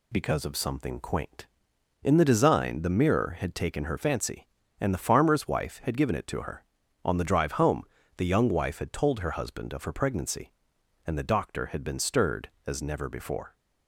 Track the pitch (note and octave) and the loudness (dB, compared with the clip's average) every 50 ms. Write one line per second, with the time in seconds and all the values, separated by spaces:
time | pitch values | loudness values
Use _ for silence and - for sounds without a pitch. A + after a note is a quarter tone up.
0 | _ _ - F#2 - - D#2 D2+ - D2+ C#2+ - - C#2 C2+ C2+ - C2+ B1 A#1+ | _ _ -4 -4 0 0 -2 -2 -2 -6 -6 -4 -4 -4 -6 -4 -6 -8 -8 -8
1 | - - - E2+ - _ _ - - _ _ _ _ _ _ _ _ _ _ _ | -4 -2 -2 -2 -2 _ _ -20 -20 _ _ _ _ _ _ _ _ _ _ _
2 | - C3+ D3 E3+ E3+ C#3 A#2+ G#2 A#2 D#3 C#3+ D#2+ B1+ B1 A#1 D2 D#2+ F2 F2+ G#2 | 2 4 6 6 8 6 6 6 6 6 6 4 2 -2 -4 -2 -2 0 2 4
3 | C#3+ D#3+ A2 C2 G1+ - E2+ - G2+ F2 - - F#2 E2 - D#2+ D2 D#2 D2+ C#2 | 4 4 4 2 0 -2 -4 -6 -6 -6 -4 -4 -4 -4 -2 -4 -4 -4 -6 -2
4 | - D3+ C#3+ A2 - - - - _ _ _ _ _ _ _ _ G#2+ G2+ F#2 F2+ | -2 -2 -2 0 -4 -6 -8 -10 _ _ _ _ _ _ _ _ -2 0 0 0
5 | - - A2+ C3 D#3 D#3+ D3+ C#3+ - - C#2 - - - - - - - A#2 B2+ | 2 4 6 6 6 6 4 2 0 -2 -2 -2 -4 -6 -10 -6 -6 -4 0 0
6 | D3+ B2 E2+ C2 - - - B1 - - - - _ _ _ _ _ _ _ _ | 0 0 0 -4 -4 -6 -6 -6 -6 -8 -12 -14 _ _ _ _ _ _ _ _
7 | _ - F2+ F2 F2 D#2+ G2 E2+ D#2+ D2+ - - E3 D3 F2+ A#1 - _ _ _ | _ 0 2 2 2 2 2 2 2 0 2 2 4 4 4 2 -4 _ _ _
8 | _ _ _ - F#2 F2 F#2 G#2 B2 A#2 F2+ D#2+ C#2 C2+ - - D2 C2+ - - | _ _ _ -4 0 2 4 4 4 4 4 2 0 -2 -4 -6 -10 -10 -4 0
9 | - C#3+ C3+ F#2+ F2+ D#2+ D2 - B1 B1 _ - A1+ A#1 - C#2 - - D2+ - | 0 0 0 0 -4 -4 -4 -4 -8 -8 _ -10 -10 -8 -8 -8 -8 -8 -4 -2
10 | C#3 C3+ B2+ E2+ C2 - - - - - _ _ _ _ _ _ _ _ _ _ | -2 -2 -2 -4 -4 -4 -6 -8 -10 -14 _ _ _ _ _ _ _ _ _ _
11 | _ - D#2+ D2 C2+ - A2+ G#2 - _ - C2 B1+ - - D#2 C2+ - C2+ C2+ | _ -4 -4 -4 0 0 0 0 -2 _ -8 -8 -8 -6 -6 -6 -6 -6 -6 -4
12 | - - - C3+ G#2 D2+ A1 G#1+ - - _ _ _ - C#2+ C#2+ D2+ C#2+ D2 C#2+ | -6 -2 0 2 2 2 0 -4 -8 -14 _ _ _ -8 -6 -6 -4 -6 -6 -6
13 | C#2+ B1+ A#1+ A#1+ - - C#2+ - - - _ _ _ _ _ _ _ | -6 -8 -8 -10 -8 -6 -8 -8 -8 -12 _ _ _ _ _ _ _